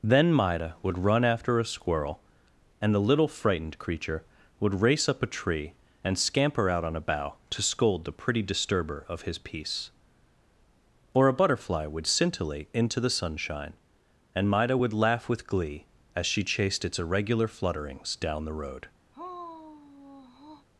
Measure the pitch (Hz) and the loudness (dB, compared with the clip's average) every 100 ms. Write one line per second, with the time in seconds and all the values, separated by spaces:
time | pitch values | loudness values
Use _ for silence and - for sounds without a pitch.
0 | 107 131 170 151 95 85 82 - 95 90 | 6 6 6 4 4 0 -4 -4 -2 2
1 | 95 113 120 117 - 117 113 - - 80 | 4 4 4 2 2 0 0 -4 -2 0
2 | 73 78 _ _ _ _ _ _ 107 104 | -2 -6 _ _ _ _ _ _ 2 4
3 | 104 147 156 - 110 87 80 - - 82 | 4 4 4 2 2 2 -2 -8 -6 -4
4 | - 80 - _ _ _ 104 95 113 151 | -4 -6 -6 _ _ _ 0 4 4 4
5 | - 135 107 - - 80 73 - _ _ | 0 0 -2 -2 -2 -2 -4 -14 _ _
6 | 95 95 - - 143 143 95 87 82 80 | -2 0 0 2 2 2 0 0 -2 -4
7 | 80 76 71 - _ - - - 117 90 | -2 -2 -4 -10 _ -4 -4 2 2 2
8 | 82 - - 117 95 95 - 92 78 71 | -6 -6 -2 -2 -2 -4 0 0 0 -8
9 | - 87 - 82 - 80 76 - - _ | -8 -8 -6 -8 -10 -10 -6 -8 -8 _
10 | _ _ _ _ _ _ _ _ _ _ | _ _ _ _ _ _ _ _ _ _
11 | _ 131 135 131 185 127 - 82 76 80 | _ 4 4 4 2 2 -2 -4 -2 -4
12 | 78 - 170 - 80 73 76 120 117 - | -2 2 2 2 -4 -4 -4 0 0 2
13 | 120 - 87 78 - 76 73 - _ _ | -2 0 -4 -4 -6 -6 -8 -14 _ _
14 | _ _ _ 92 101 101 120 131 120 107 | _ _ _ 0 2 2 2 2 2 2
15 | 110 117 - 120 - 95 80 73 - _ | 2 2 -2 -4 0 -2 -2 -8 -16 _
16 | _ - 87 110 92 - 98 - 87 - | _ -4 -2 -2 -2 0 0 0 -4 -4
17 | 82 95 104 117 110 - 92 76 73 69 | -2 -2 0 0 0 -2 -2 -2 -8 -10
18 | - - 80 76 78 78 69 65 - _ | -10 -6 -4 -4 -6 -6 -8 -12 -16 _
19 | _ 277 359 359 349 320 311 302 285 277 | _ -16 -14 -14 -14 -16 -18 -20 -20 -20
20 | 277 277 254 247 285 208 _ | -20 -20 -20 -20 -20 -20 _